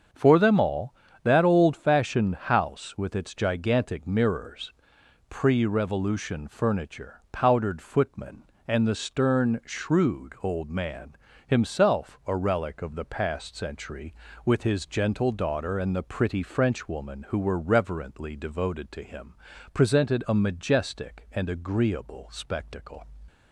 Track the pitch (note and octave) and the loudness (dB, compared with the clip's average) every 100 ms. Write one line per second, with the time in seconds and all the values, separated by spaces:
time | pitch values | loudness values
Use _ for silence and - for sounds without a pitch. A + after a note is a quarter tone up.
0 | _ _ C#3 D#3+ G#3+ G3+ F2 D2 A#2 _ | _ _ 6 8 6 4 2 -2 -8 _
1 | _ - A#2+ C#3+ F3 F3 E3+ C#3 D3 D3 | _ -4 4 4 6 6 6 4 2 2
2 | B2 B2+ G#2 F2 - A#2 D#2 - - - | 2 0 0 -2 2 2 2 -8 -14 -6
3 | G2 G2 F2 - G2 F2+ A2+ B2 - E2 | -4 -4 -6 -4 -2 -2 0 0 0 -8
4 | D#2 G2+ A#2 D#2 - - - _ _ _ | -2 2 2 0 -8 -16 -18 _ _ _
5 | _ _ _ - C3+ B2 A2+ G#2+ G2+ G2 | _ _ _ 0 2 4 2 0 0 -2
6 | G2 G#2+ - E2+ D2 - A#2 G2+ D#2 - | -2 -2 -4 -8 -10 -2 0 0 -4 -12
7 | - - _ - B2+ B2 G#2+ E2+ - C#3 | -16 -18 _ 0 4 4 0 -6 -2 0
8 | C3+ - - G2+ _ _ - A2+ A2 G#2 | 0 -4 -14 -16 _ _ -2 0 2 0
9 | - - C3 C3 B2 A2+ - - - E3 | -6 0 2 2 0 -2 -6 -12 0 2
10 | D#3 F2 C2+ - F#2+ E2+ D2+ F2+ E2+ B1+ | 2 -2 -12 -6 -4 -4 -4 -4 -4 -8
11 | C#2 - _ - _ B2+ G#2+ - G3+ G#2 | -16 -20 _ -20 _ 0 0 2 2 2
12 | - - - F#2+ G2 F2 D#2 - E2 D#2 | -4 -14 -4 -2 0 0 -4 -8 -10 -8
13 | E2 - F#2+ D2+ - - D2+ D2+ - C#2 | -10 -4 -4 -4 -10 -10 -10 -10 -14 -12
14 | D#2 - - - - A#2+ A2+ G2+ - - | -14 -16 -20 -6 0 0 2 -2 -2 0
15 | G#2 G#2 B2+ G#2+ E2 D2+ D#2+ G2 F#2 F#2 | 0 0 -2 0 -2 -2 -4 -2 -2 -2
16 | - - A2+ G2 F2 - B2+ A#2 - D2+ | -4 -2 0 0 -4 0 0 0 -6 -8
17 | C#2 C#2 - G#2 F#2+ F#2 D#2+ A#2 F#2+ E2 | -8 -12 -4 -2 0 -2 2 2 2 -8
18 | C#2 - D#2 D2 D#2 D#2 F#2 D#2+ C#2+ - | -8 -10 -10 -8 -8 -4 -4 -4 -10 -12
19 | - C2+ - - - - - - C3 C#3+ | -12 -14 -16 -20 -20 -20 -10 2 4 4
20 | C3+ B2 - G#2+ G2+ F2+ - C#3 - - | 2 0 2 2 2 -2 2 2 2 -10
21 | - - - G#2 F#2 F2 F2 G#2 A#2 D#2+ | -14 -14 -8 -6 -4 -6 -2 0 0 0
22 | - C2+ - - - E2+ - - - - | -8 -16 -14 -16 -6 -6 -6 -16 -14 -18
23 | - - - _ _ | -18 -20 -20 _ _